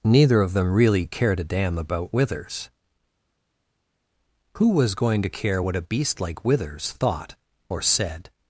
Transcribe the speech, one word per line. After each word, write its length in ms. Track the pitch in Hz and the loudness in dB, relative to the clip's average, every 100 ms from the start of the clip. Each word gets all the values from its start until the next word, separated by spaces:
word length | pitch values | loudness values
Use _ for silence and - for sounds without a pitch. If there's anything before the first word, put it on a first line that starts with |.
Neither 380 | 110 123 147 113 | 6 6 6 4
of 120 | 95 | 2
them 180 | 98 90 | 0 2
really 340 | 95 117 98 | 4 4 2
cared 340 | 87 - 120 90 | -2 -2 0 0
a 40 | |
damn 340 | 80 92 95 85 | -2 -4 -2 -4
about 360 | 76 85 87 | -4 -6 -4
Withers. 580 | 117 135 78 - - - _ _ _ _ _ _ _ _ _ _ _ _ _ _ _ _ _ _ | -2 -2 -4 -10 -14 -14 _ _ _ _ _ _ _ _ _ _ _ _ _ _ _ _ _ _
Who 160 | - 226 | 0 2
was 260 | 180 120 | 4 0
going 280 | 98 117 107 | 0 0 0
to 60 | 95 | -2
care 320 | - 107 95 | -4 -2 -2
what 160 | 92 | -2
a 60 | 90 | -4
beast 400 | 85 117 147 - | -4 -4 -4 -4
like 240 | 87 80 | -6 -4
Withers 460 | 117 135 78 76 - | 0 0 -2 -10 -12
thought 420 | - 127 - - - _ _ _ | -2 -2 -2 -10 -20 _ _ _
or 120 | 90 | -4
said 500 | - - 92 80 - _ | -2 0 -2 -8 -16 _